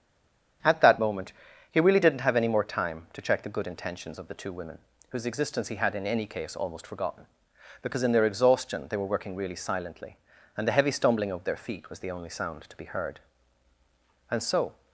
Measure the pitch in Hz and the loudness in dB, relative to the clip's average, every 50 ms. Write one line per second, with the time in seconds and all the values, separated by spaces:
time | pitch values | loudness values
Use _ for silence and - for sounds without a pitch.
0 | _ _ _ _ _ _ _ _ _ _ _ _ - 151 160 - - 120 113 - | _ _ _ _ _ _ _ _ _ _ _ _ 2 2 4 8 8 8 8 8
1 | 110 107 104 98 92 - - - - - - - - _ _ 165 165 185 196 196 | 2 -2 0 -4 -8 -10 -16 -20 -20 -20 -20 -20 -20 _ _ 6 6 6 6 8
2 | - 165 139 123 123 135 120 120 113 113 113 107 101 - - - 92 85 80 80 | 6 4 4 4 0 2 2 4 2 4 2 2 0 0 -2 -2 -2 -2 -4 -8
3 | 85 _ - - - - 107 - - 104 101 107 98 - 87 - - 92 87 - | -14 _ -18 -10 -2 -2 -2 -2 -2 -6 -6 -6 -6 -6 -8 -8 -8 -10 -8 -8
4 | - 87 78 - 87 - - - - 101 90 90 85 80 80 - _ _ _ _ | -12 -12 -12 -12 -12 -12 -14 -10 -10 -10 -10 -10 -12 -12 -14 -16 _ _ _ _
5 | - _ - 123 113 120 113 135 147 - - 123 110 - 113 95 113 101 95 101 | -18 _ -10 -6 -6 -6 -2 -2 -4 -2 -2 -6 -6 -6 -4 -2 -2 -2 -2 -2
6 | 95 101 117 113 107 104 - 92 78 78 - - - 87 82 82 - - 101 90 | -4 -2 -2 -2 -4 -4 -6 -8 -8 -8 -6 -6 -6 -6 -6 -12 -14 -14 -8 -6
7 | 95 85 - - 76 _ _ _ _ _ _ _ - - - - - 120 - 131 | -6 -6 -6 -10 -20 _ _ _ _ _ _ _ -20 -20 -20 -10 -10 -6 -4 0
8 | 127 120 117 117 110 110 98 98 127 127 131 123 - - - 85 67 - 113 101 | 0 4 4 4 4 4 2 4 6 6 6 4 0 -8 -8 -8 -6 -6 -4 -4
9 | 98 98 104 - - 104 92 95 98 90 90 - - - 95 92 90 87 82 - | -2 -2 -4 -4 -4 -6 -6 -6 -6 -6 -6 -8 -6 -6 -4 -4 -6 -8 -12 -14
10 | 80 80 - _ _ _ _ _ - _ _ - 110 113 104 135 139 147 - - | -16 -16 -16 _ _ _ _ _ -20 _ _ -4 -2 4 4 4 4 4 0 2
11 | - 127 117 107 104 101 92 87 - 95 80 - - - 107 85 - - 85 - | 2 2 2 2 0 -2 -4 -4 -4 -6 -6 -4 -6 -8 -10 -10 -10 -14 -14 -10
12 | - 92 90 90 85 82 - - 98 85 80 76 - - - - 78 - - 98 | -8 -8 -8 -8 -10 -12 -8 -6 -6 -6 -8 -12 -16 -18 -16 -16 -16 -8 -6 -6
13 | 85 73 71 - _ _ _ _ _ _ _ _ _ _ _ _ _ _ _ _ | -6 -6 -8 -12 _ _ _ _ _ _ _ _ _ _ _ _ _ _ _ _
14 | _ _ _ _ _ _ 117 113 - - - 175 120 - - _ _ _ | _ _ _ _ _ _ -4 -4 -2 0 0 0 0 -2 -6 _ _ _